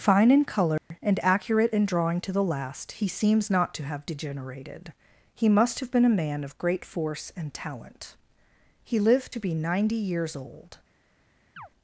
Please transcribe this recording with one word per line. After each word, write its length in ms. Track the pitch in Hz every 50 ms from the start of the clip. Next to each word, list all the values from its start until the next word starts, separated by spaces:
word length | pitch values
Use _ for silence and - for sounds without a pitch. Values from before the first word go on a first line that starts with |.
Fine 300 | - 214 190 196 220 240
in 140 | 269 285 285
color, 520 | - - 214 180 160 151 156 _ _ 170 _ -
and 160 | 208 196 -
accurate 500 | - 185 185 202 - - 226 220 226 233 -
in 120 | 208 208
drawing 360 | 190 180 170 165 165 170 175
to 100 | - -
the 120 | 180 196 202
last, 500 | 185 151 139 139 131 139 - - - -
he 140 | - 208
seems 440 | 190 - - - 208 220 220 208 -
not 200 | 196 185 175 - -
to 80 | - 143
have 200 | 139 151 147 -
degenerated. 880 | - 156 143 - 143 139 139 131 131 127 139 131 - - - - - - _ _ _ _ _ _ _ _
He 120 | - 226
must 320 | 220 208 208 233 240 - -
have 120 | 269 247
been 140 | - 247 240
a 40 | 240
man 340 | 226 180 160 151 147 147 147
of 140 | 139 -
great 260 | _ - 175 180 180 -
force 480 | - - 180 160 156 151 - - - -
and 160 | 185 160 147 -
talent. 640 | - - 160 139 117 127 127 - _ - - - _ _ _ _ _ _ _ _ _ _ _ _ _ _
He 160 | - 233 220
lived 320 | 202 220 247 269 262 -
to 100 | - 226
be 120 | - 185 165
ninety 420 | 160 156 165 175 196 214 220 226
years 400 | 226 208 190 175 170 170 156 -
old. 420 | 139 131 - - 147 - - - - _ _ _ _ _ _ _ _ _ _ _ _ _ _ _ - - - _ _